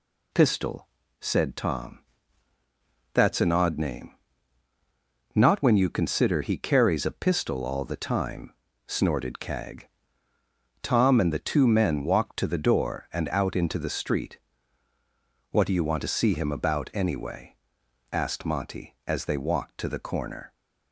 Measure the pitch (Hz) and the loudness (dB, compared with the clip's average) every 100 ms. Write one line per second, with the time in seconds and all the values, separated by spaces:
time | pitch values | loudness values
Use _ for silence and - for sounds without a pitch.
0 | _ _ _ - 151 - 60 - _ _ | _ _ _ 4 4 4 -6 -8 _ _
1 | _ _ - 90 76 - 92 64 58 - | _ _ -2 0 0 -2 -4 -4 -8 -16
2 | _ _ _ _ _ _ _ _ _ _ | _ _ _ _ _ _ _ _ _ _
3 | _ - 101 - 90 85 87 76 76 62 | _ 2 2 4 2 4 2 0 -4 -6
4 | - _ _ _ _ _ _ _ _ _ | -12 _ _ _ _ _ _ _ _ _
5 | _ _ _ 104 127 202 135 104 92 - | _ _ _ 4 4 4 4 4 4 0
6 | 82 - 117 85 - 95 - 135 113 78 | -2 2 2 2 -2 -4 0 2 4 2
7 | 76 - 185 180 - 67 64 69 67 - | -2 -2 -2 -2 -4 -4 -4 -4 -4 -6
8 | - 117 62 55 58 _ _ _ - - | -2 -2 -2 -8 -14 _ _ _ -12 0
9 | 92 73 64 - - 67 57 55 - _ | 2 2 -2 -8 -6 -6 -6 -14 -18 _
10 | _ _ _ _ _ _ _ _ - 120 | _ _ _ _ _ _ _ _ 0 4
11 | 131 127 87 78 - 156 127 110 101 76 | 6 6 4 0 0 2 4 4 4 2
12 | 71 98 110 - 90 80 92 98 60 52 | 2 0 0 -4 -2 0 2 2 0 -6
13 | - 82 82 98 98 95 85 87 76 - | -6 -4 -2 0 0 0 0 -2 -4 -6
14 | - 98 58 - _ _ _ _ _ _ | -4 -4 -4 -14 _ _ _ _ _ _
15 | _ _ _ _ _ 107 95 90 78 78 | _ _ _ _ _ 0 2 0 0 -2
16 | - - 113 80 76 69 78 76 67 101 | -4 0 0 0 -2 -2 -2 -2 -4 -2
17 | 92 64 58 - - _ _ _ _ _ | -2 -2 -8 -12 -16 _ _ _ _ _
18 | _ 87 69 - 82 76 62 64 - _ | _ -4 -4 -4 -4 -4 -6 -12 -16 _
19 | - 76 - 73 71 80 - - 80 69 | -6 -4 -2 -2 0 -2 -4 -8 -6 -6
20 | - 85 58 53 - _ _ _ _ | -4 -4 -4 -10 -16 _ _ _ _